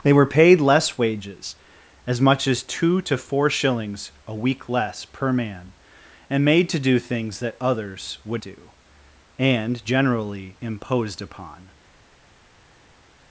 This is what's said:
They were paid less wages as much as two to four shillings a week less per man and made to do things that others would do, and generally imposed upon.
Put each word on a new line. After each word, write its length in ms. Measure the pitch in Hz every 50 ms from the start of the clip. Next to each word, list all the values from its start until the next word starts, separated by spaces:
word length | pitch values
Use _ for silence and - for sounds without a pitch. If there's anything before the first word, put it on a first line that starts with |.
| -
They 100 | 143 143
were 120 | 143 139
paid 340 | 135 - 143 165 175 185 170
less 380 | 143 135 139 160 156 - -
wages 580 | - 120 113 110 104 95 101 92 - - - - _ _ - - - - _ _ _ -
as 120 | 123 127 120
much 280 | 135 135 139 135 -
as 160 | 135 127 - -
two 380 | - - - 170 170 180 185
to 160 | 180 - 143
four 320 | 123 - - 139 139 143 147
shillings 640 | - - - 135 127 117 107 104 101 95 - - _ - _
a 100 | - 107
week 320 | 107 113 131 135 135 -
less 380 | - 123 123 110 101 - - -
per 260 | _ - - 139 131
man 420 | 127 123 117 107 98 90 90 92 92 _ _ _ - - - - - - - _
and 160 | 139 139 143
made 240 | 147 156 170 180 175
to 100 | - 156
do 180 | 131 131 127
things 420 | 120 120 - 127 117 113 110 101 -
that 180 | 123 117 - -
others 580 | 131 127 127 110 104 98 95 92 - - - - -
would 200 | 107 117 113
do, 280 | - 98 - - 78 - _ _ _ _ - - - - _ _ _ _ _ -
and 460 | 127 135 127 117 107 123 123 113 -
generally 760 | 110 127 131 139 131 120 113 107 104 101 98 95 95 95 _
imposed 600 | 120 117 110 101 - - 131 123 113 107 92 -
upon. 480 | 101 92 - - 92 - - 90 92 92 - _ _ _ _ _ _ _ _ _ _ _ _ _ _ _ _ _ _ _ _ _ _ _ _ _ _ _ _ _ _ _